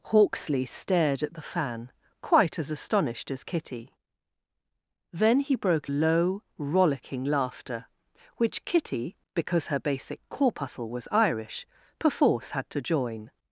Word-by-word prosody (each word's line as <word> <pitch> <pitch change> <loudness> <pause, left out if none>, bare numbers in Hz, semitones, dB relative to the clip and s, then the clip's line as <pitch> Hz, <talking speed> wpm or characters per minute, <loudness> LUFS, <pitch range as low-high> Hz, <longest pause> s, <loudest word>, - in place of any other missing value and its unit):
Hawksley 160 -11 +3
stared 155 -2 +1
at 150 +3 -3
the 155 - -11
fan, 125 -7 -4 0.3
quite 165 - +4
as 155 -2 -3
astonished 150 - 0
as 135 - -6
Kitty. 130 -9 -6 1.2
Then 220 +9 +4
he 280 -1 +1
broke 165 - 0
low, 165 +7 +2
rollicking 140 -5 +1
laughter, 125 -4 -2 0.5
which 230 -1 +1
Kitty, 190 - -1 0.2
because 170 -1 0
her 140 -2 -1
basic 140 -3 -4
corpuscle 140 - -1
was 120 0 -6
Irish, 115 - +1 0.3
perforce - - +3
had - - -4
to 145 - -2
join. 120 -6 -2
150 Hz, 125 wpm, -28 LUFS, 130-180 Hz, 1.2 s, quite